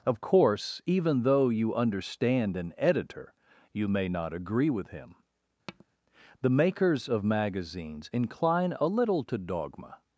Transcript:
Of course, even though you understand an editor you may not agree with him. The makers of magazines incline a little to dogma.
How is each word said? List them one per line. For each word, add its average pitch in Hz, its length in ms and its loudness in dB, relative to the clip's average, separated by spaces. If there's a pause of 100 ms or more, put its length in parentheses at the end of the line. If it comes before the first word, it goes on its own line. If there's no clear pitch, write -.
Of 123 140 0
course, 127 680 2
even 165 360 2
though 135 260 4
you 110 260 0
understand 117 800 0
an 87 220 -4
editor 131 560 -2 (400)
you 104 160 -2
may 98 200 2
not 82 240 -2
agree 110 380 0
with 98 180 -4
him. 73 260 -14 (1300)
The 131 80 2
makers 160 580 2
of 110 160 0
magazines 90 880 -4
incline 165 680 0
a 143 60 2
little 196 380 0
to 123 140 -4
dogma. 85 640 -8 (180)